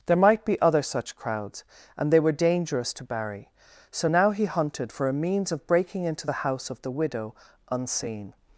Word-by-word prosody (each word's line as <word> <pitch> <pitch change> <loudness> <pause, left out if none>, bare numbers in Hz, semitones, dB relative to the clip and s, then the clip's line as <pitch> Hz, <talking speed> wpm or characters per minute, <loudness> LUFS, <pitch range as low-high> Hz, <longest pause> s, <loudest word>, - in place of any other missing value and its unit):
There 175 - +4
might 210 +3 +6
be 210 -3 0
other 160 -2 +6
such 130 -4 -5
crowds, 110 -4 -6 0.3
and 150 +1 -1
they 165 - +9
were 160 0 +3
dangerous 160 -5 +1
to - - -12
Barry, 110 -5 -7 0.4
so - - 0
now 175 +6 +5
he 210 +1 0
hunted 150 - -3
for 135 +4 -2
a - - 0
means 180 +6 -1
of 155 -5 -5
breaking 180 +1 +1
into 155 -2 -4
the 150 - -2
house 130 -2 -3
of 130 - -10
the 130 - -6
widow 125 -7 -3 0.4
unseen. 115 -5 -4
150 Hz, 195 wpm, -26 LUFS, 125-175 Hz, 0.4 s, they